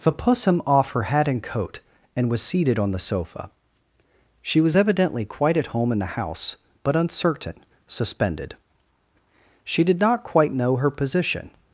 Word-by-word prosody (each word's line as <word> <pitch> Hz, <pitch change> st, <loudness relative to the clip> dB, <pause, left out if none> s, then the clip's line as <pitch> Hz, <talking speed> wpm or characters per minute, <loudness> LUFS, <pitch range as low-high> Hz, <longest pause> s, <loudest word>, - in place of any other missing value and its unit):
The 160 Hz, -, +3 dB
Pussum 200 Hz, -1 st, +2 dB
off 140 Hz, -1 st, +3 dB
her 120 Hz, -, -1 dB
hat 150 Hz, +8 st, +1 dB
and 125 Hz, -5 st, -2 dB
coat, -, -, -6 dB, 0.4 s
and 125 Hz, -1 st, 0 dB
was 120 Hz, -2 st, +1 dB
seated 125 Hz, -1 st, +3 dB
on 100 Hz, -1 st, 0 dB
the 95 Hz, -, -3 dB
sofa. 90 Hz, -, -2 dB, 0.9 s
She 160 Hz, -, +2 dB
was 160 Hz, +1 st, +3 dB
evidently 185 Hz, -, +2 dB
quite 150 Hz, +9 st, 0 dB
at 150 Hz, -, -1 dB
home 120 Hz, +1 st, -1 dB
in 110 Hz, -, -1 dB
the 95 Hz, -4 st, -5 dB
house, -, -, -3 dB, 0.3 s
but 140 Hz, +2 st, +1 dB
uncertain, 170 Hz, -1 st, -1 dB, 0.3 s
suspended. -, -, -3 dB, 1.1 s
She 165 Hz, -, +1 dB
did 185 Hz, 0 st, +2 dB
not 235 Hz, +3 st, +2 dB
quite 155 Hz, -4 st, +2 dB
know 130 Hz, 0 st, +1 dB
her 145 Hz, +3 st, +1 dB
position. 145 Hz, +5 st, -2 dB
145 Hz, 165 wpm, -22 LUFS, 125-170 Hz, 1.1 s, The